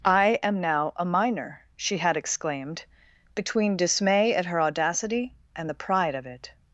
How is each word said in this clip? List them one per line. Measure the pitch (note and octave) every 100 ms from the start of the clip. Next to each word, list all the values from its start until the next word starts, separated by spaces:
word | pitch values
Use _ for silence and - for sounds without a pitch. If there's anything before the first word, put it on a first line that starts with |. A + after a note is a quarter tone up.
'I | G3 F#3+ G3+ A#3
am | G3+ G3
now | E3+ D3+ D3+
a | -
miner,' | F3+ F3+ A#3+ F#3+ B2 D3+ _
she | - - F#3+
had | E3+ D#3
exclaimed, | - - D#3+ C#3 C3+ E3 - - - _ _
between | - G#3 A3+ G#3 F#3
dismay | F3 - G3 G3 A3
at | F3+ F3
her | E3+
audacity | D#3 D3 D#3+ F3 A3 A#3 B3 - _
and | - D#3+
the |
pride | D3 - F#3+ E3 C3+
of | B2+
it. | B2+ - _ _